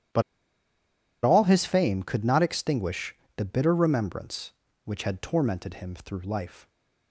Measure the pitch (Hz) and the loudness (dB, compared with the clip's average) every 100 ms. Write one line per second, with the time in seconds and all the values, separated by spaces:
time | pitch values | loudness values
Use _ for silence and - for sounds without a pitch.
0 | _ 117 - _ _ _ _ _ _ _ | _ -2 -2 _ _ _ _ _ _ _
1 | _ _ 120 180 185 190 - 185 151 95 | _ _ 4 6 6 4 4 2 2 0
2 | - 113 113 143 170 - - 139 90 82 | -2 -2 2 2 2 -2 -2 -2 -2 -4
3 | - - _ - 98 123 156 170 165 131 | -10 -14 _ -8 -4 0 2 2 2 2
4 | 101 - - - - _ _ _ - 104 | -2 -6 -12 -14 -14 _ _ _ -10 -6
5 | 101 92 - 165 127 92 98 - 92 90 | -4 -6 -2 0 0 -2 -8 -10 -10 -12
6 | - 98 95 107 87 - _ _ _ _ | -8 -8 -4 -6 -6 -14 _ _ _ _
7 | _ | _